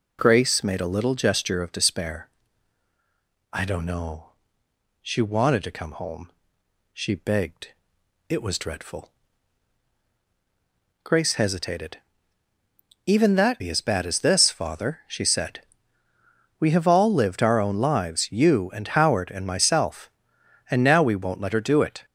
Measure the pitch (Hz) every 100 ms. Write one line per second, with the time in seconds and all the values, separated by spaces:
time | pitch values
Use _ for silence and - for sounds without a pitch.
0 | _ - - 117 127 - 104 92 90 101
1 | 123 127 110 95 - 90 87 101 - -
2 | 82 80 - _ _ _ _ _ _ _
3 | _ _ _ _ _ - 95 90 85 87
4 | 82 78 - _ _ _ _ _ _ _
5 | - - 107 107 131 120 85 - 80 -
6 | 87 80 85 _ _ _ _ _ _ -
7 | - 95 - 104 80 _ - _ _ _
8 | _ _ _ 160 110 85 - 71 - 80
9 | - _ _ _ _ _ _ _ _ _
10 | _ _ _ _ _ _ _ _ _ _
11 | - 165 156 - 104 95 - 87 80 -
12 | _ _ _ _ _ _ _ _ _ _
13 | - 214 220 190 214 254 87 80 - 98
14 | 87 - 139 185 - - 82 80 113 160
15 | _ - 95 - 80 - _ _ _ _
16 | _ _ _ _ _ _ 160 175 170 175
17 | 220 185 101 - 113 117 101 101 135 135
18 | 87 82 - 101 165 127 90 107 104 151
19 | 156 104 90 98 95 92 - 160 101 -
20 | - _ _ _ _ _ _ 127 127 165
21 | 139 98 95 92 98 110 110 147 110 -
22 | -